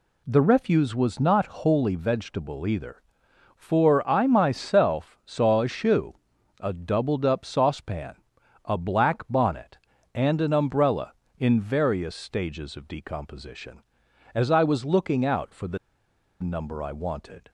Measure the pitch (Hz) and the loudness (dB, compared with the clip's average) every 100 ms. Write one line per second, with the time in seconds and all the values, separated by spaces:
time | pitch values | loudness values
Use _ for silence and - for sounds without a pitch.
0 | _ _ - 143 156 262 - 160 139 117 | _ _ 0 2 4 2 4 2 2 0
1 | 123 - 147 208 - - 156 151 117 90 | -2 0 2 2 0 -4 0 2 0 -2
2 | 90 117 - 98 73 71 92 104 62 - | -2 -2 -4 -10 -8 -6 -2 -4 -6 -16
3 | _ _ _ _ _ _ - 160 160 139 | _ _ _ _ _ _ -2 4 4 4
4 | 127 165 262 233 160 127 - 196 120 78 | 2 0 4 4 4 0 2 4 4 0
5 | - _ - - 113 110 123 - 220 202 | -8 _ -14 0 4 4 2 -2 0 0
6 | - - _ _ _ _ 98 90 87 104 | 0 -16 _ _ _ _ -6 -6 -2 0
7 | 127 147 135 127 - - 131 147 - 90 | 0 0 0 0 -2 2 2 0 -8 -8
8 | 71 - _ _ _ _ - 101 87 101 | -8 -16 _ _ _ _ -4 -4 0 2
9 | 131 165 - 131 113 62 - - _ _ | 2 0 -2 0 0 -2 -14 -20 _ _
10 | _ 120 135 156 160 151 147 135 143 90 | _ -2 0 0 0 0 0 2 2 0
11 | 62 _ _ _ 123 117 104 135 143 98 | -6 _ _ _ 2 2 2 0 0 0
12 | 80 - - 110 87 78 73 - 69 82 | -4 -10 -8 -6 -6 -8 -12 -14 -12 -14
13 | - 80 76 69 71 - - - _ _ | -10 -10 -10 -16 -16 -16 -18 -20 _ _
14 | _ _ - 113 123 160 160 135 135 185 | _ _ -8 -4 2 2 4 0 0 0
15 | - 135 131 113 67 - 95 92 _ _ | 0 0 0 -2 -6 -10 -8 -8 _ _
16 | _ _ _ _ 90 85 76 78 71 73 | _ _ _ _ -6 -6 -6 -8 -8 -6
17 | 87 85 - 95 _ | -6 -8 -12 -20 _